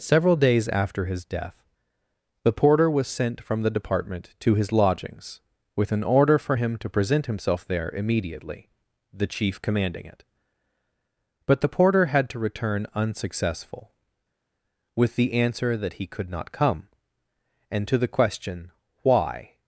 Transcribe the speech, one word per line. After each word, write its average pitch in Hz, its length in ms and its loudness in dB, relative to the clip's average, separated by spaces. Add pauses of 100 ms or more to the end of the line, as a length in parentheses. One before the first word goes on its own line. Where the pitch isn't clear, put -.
Several 170 340 4
days 123 320 4
after 98 380 -2
his 90 200 -6
death, 82 380 -8 (800)
the 117 80 4
porter 151 380 4
was 143 180 0
sent 120 320 -4
from 110 220 -4
the 110 80 0
department 95 680 -4
to 110 160 4
his 104 160 0
lodgings, - 720 0 (340)
with 104 160 0
an 107 120 0
order 139 360 4
for - 160 -2
him 117 260 -2
to 110 100 -10
present 113 380 0
himself 98 380 -2
there 85 240 -4
immediately, 92 800 -4 (440)
the 101 140 -2
chief 98 340 -4
commanding 98 440 -2
it. - 180 -20 (1200)
But 135 120 4
the - 160 -2
porter 185 300 4
had 139 240 0
to 120 100 -10
return 107 560 -2
unsuccessful, - 960 -6 (1040)
with 120 200 2
the 123 180 0
answer 120 420 -2
that 104 180 -4
he - 120 -8
could 92 240 -8
not 87 220 -8
come; 107 380 -2 (840)
and 104 160 -2
to 131 100 0
the 120 160 -2
question, 90 580 -4 (300)
"Why?" 82 540 0 (120)